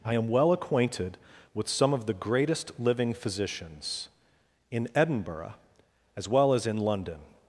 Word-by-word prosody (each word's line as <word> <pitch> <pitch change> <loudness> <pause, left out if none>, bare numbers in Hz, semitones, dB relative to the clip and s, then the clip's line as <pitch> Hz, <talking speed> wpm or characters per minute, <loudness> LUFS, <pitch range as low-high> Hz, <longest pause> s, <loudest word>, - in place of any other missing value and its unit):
I 115 0 -1
am 115 -1 +1
well 130 +9 +5
acquainted 120 - 0 0.4
with 110 +1 -4
some 135 +6 +4
of 120 -6 -2
the 110 - -1
greatest 130 +11 0
living 120 0 +1
physicians, 95 - -5 0.6
in 115 +1 -2
Edinburgh 110 - 0 0.6
as - - -7
well 135 +3 +5
as 120 -2 +1
in 110 -1 -1
London. 95 -7 -2
115 Hz, 145 wpm, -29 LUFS, 100-125 Hz, 0.6 s, well